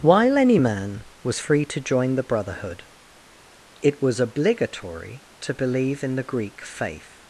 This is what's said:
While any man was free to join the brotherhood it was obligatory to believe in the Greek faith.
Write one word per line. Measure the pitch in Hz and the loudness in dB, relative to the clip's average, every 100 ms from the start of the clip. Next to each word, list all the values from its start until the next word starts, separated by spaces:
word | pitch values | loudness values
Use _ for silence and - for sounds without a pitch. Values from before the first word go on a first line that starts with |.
While | 147 190 240 | 6 6 6
any | 277 254 208 | 4 6 6
man | 123 101 98 101 - - | 4 0 -6 -10 -16 -8
was | 127 - | -6 -6
free | - 147 | 0 0
to | 147 151 | 0 -6
join | 131 127 127 131 | -2 0 2 -2
the | |
brotherhood | 127 113 101 87 95 85 - - - - - - - - - - | 0 -2 -2 -8 -10 -12 -18 -20 -20 -20 -20 -20 -20 -20 -20 0
it | 143 143 | 0 2
was | 131 120 | 0 0
obligatory | 117 143 170 233 113 - 95 82 92 123 - - | -2 0 0 0 -2 -6 -12 -12 -12 -18 -20 -12
to | - | -10
believe | 127 131 127 131 139 | -4 -2 0 -2 -2
in | 135 131 | -4 -4
the | |
Greek | 127 127 101 - | -4 -4 -6 -10
faith. | - - 104 78 - - | -16 -8 -8 -8 -18 -20